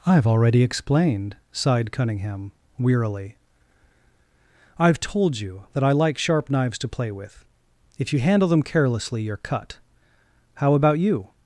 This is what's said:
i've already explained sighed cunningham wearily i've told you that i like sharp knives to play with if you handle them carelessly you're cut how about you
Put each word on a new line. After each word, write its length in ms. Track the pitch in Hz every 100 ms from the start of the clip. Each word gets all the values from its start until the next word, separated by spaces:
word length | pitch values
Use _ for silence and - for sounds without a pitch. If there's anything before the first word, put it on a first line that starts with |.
i've 200 | - 180
already 380 | 113 113 117 120
explained 720 | 123 - - 143 175 104 101 - _
sighed 400 | - 143 120 113
cunningham 600 | - 120 104 101 98 101 _ _ -
wearily 560 | 123 123 113 101 98 _ _ _ _ _ _ _ _ _ _ _ _ _ _ -
i've 200 | 170 165
told 400 | - 208 190 117
you 240 | 101 95 -
that 100 | 143
i 80 | 135
like 260 | 143 160 139
sharp 320 | - 156 -
knives 280 | 139 127 -
to 80 | 120
play 240 | - 117
with 320 | 98 101 - _ _ _ _ _ -
if 160 | 135
you 60 | 143
handle 300 | 139 202 185
them 140 | 165
carelessly 580 | 135 165 135 113 - 117
you're 160 | 107 104
cut 400 | - 120 - - _ _ _ _ _ _ _
how 180 | - 143
about 260 | 147 151 151
you 320 | 196 143 98 _